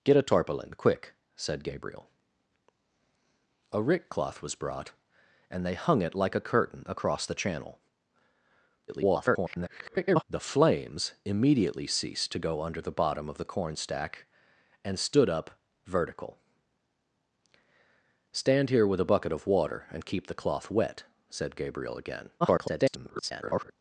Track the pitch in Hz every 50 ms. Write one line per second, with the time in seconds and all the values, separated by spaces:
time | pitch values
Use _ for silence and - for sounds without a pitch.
0 | _ - 143 143 135 - 107 87 78 - 73 65 - - - - - 117 - -
1 | - - _ _ _ _ _ - - - 78 71 - 71 67 69 - 50 - -
2 | - _ _ _ _ _ _ _ _ _ _ _ _ _ _ _ _ _ _ _
3 | _ _ _ _ _ _ _ _ _ _ _ _ _ _ - 104 110 135 180 175
4 | - _ - 87 71 69 - - - 76 - _ 71 69 67 67 69 - _ _
5 | _ _ _ _ _ _ _ _ _ _ - 92 90 87 92 - - - 160 113
6 | 87 82 - 95 95 95 - 107 - - - 117 - - - - - - 95 -
7 | - 92 76 - - - - - - 104 85 73 - - - _ _ _ _ _
8 | _ _ _ _ _ _ _ _ _ _ _ _ _ _ _ _ _ - - 67
9 | - 98 90 - - 127 113 - 92 - - 87 90 - - - - - - 190
10 | 175 - 185 160 - _ 85 82 - - - 139 156 156 - 73 64 58 69 82
11 | - - - _ _ 98 101 104 120 143 151 123 92 71 - - 71 69 - -
12 | - - - - - - - 87 82 82 80 76 78 82 80 80 80 87 76 -
13 | 85 78 69 73 73 76 73 - 82 - - 107 90 78 78 - - - 73 67
14 | 73 - - - - _ _ _ _ _ _ _ _ _ _ _ - - 95 -
15 | - - - 143 127 92 82 80 - - - _ _ _ _ _ _ 95 92 90
16 | 80 - - - - - - _ _ _ _ _ _ _ _ _ _ _ _ _
17 | _ _ _ _ _ _ _ _ _ _ _ _ _ _ _ _ _ _ _ _
18 | _ _ _ _ _ _ - - - 127 135 139 139 123 131 120 107 98 95 90
19 | 90 82 104 87 - 82 80 76 - 95 98 92 78 73 57 53 - - - 85
20 | - - - 90 - - 82 - - 90 73 69 - - 92 110 95 - - -
21 | - _ _ _ _ _ - - 78 71 - - 76 69 - - 64 60 58 64
22 | - - 62 - - - _ _ 175 - 92 85 - - 82 - 135 131 - 67
23 | - - - - - - - - - - - - - - _ _